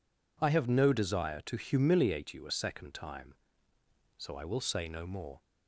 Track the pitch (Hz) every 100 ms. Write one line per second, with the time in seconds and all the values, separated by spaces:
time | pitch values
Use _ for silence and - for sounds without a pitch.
0 | _ _ _ _ 151 160 120 123 139 117
1 | 95 95 80 76 - 113 - 135 143 180
2 | 117 78 73 - 73 - - - 73 -
3 | 80 69 62 - _ _ _ _ _ _
4 | _ _ - 69 80 123 - 95 85 80
5 | 87 98 76 67 _ _